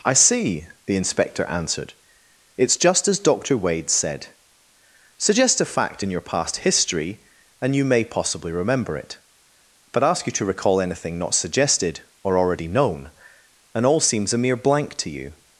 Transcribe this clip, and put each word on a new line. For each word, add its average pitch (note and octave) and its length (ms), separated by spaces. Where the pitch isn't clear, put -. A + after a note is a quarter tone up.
"I B2+ 100
see," C3+ 520
the G2+ 80
Inspector - 500
answered. D#2+ 480
"It's - 220
just F3+ 320
as F#3 100
Doctor C3 380
Wade E2+ 320
said. - 380
Suggest A#3+ 420
a E3 60
fact - 400
in G2 80
your F2 100
past - 360
history, F#2 680
and C3 120
you C#3 120
may B2 180
possibly E2+ 480
remember F2+ 460
it; - 220
but A#2+ 100
ask E3+ 220
you A#2+ 80
to G#2+ 120
recall F#2+ 360
anything F2 360
not F2 160
suggested F2+ 680
or F#2 140
already F2 300
known, F2 440
and A#2 120
all D3+ 160
seems G#2 320
a A#2+ 40
mere B2 200
blank C#3 380
to - 140
you! C#2 240